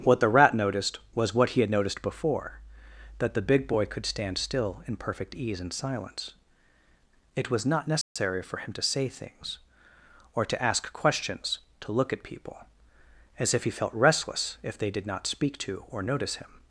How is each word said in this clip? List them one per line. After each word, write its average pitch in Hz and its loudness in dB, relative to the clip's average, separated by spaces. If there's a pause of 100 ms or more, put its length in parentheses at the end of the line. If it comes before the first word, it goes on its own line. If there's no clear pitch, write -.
What 123 6
The 117 6
Rat 135 8
noticed 101 0 (160)
was 110 0
what 123 6
he 127 4
had 104 2
noticed 101 0
before - -4 (580)
that 120 -2
the 113 2
big 135 4
boy 107 2
could - -8
stand 95 -4
still 107 -2
in 113 -4
perfect - -6
ease 110 -4
and 90 -6
silence. 123 -6 (1040)
It 131 -2
was 113 2
not 151 2
necessary 101 -2
for - -8
him - -10
to - -6
say 135 0
things - -12 (760)
or 117 2
to - 0
ask - 0
questions - 0 (220)
to - -8
look 127 2
at - -6
people - -14 (800)
as 120 2
if 120 2
he 117 0
felt - -2
restless - 2
if 113 -8
they 107 -2
did 98 -4
not 98 -6
speak - -2
to 95 -6
or 110 -6
notice 104 -2
him. - -18 (180)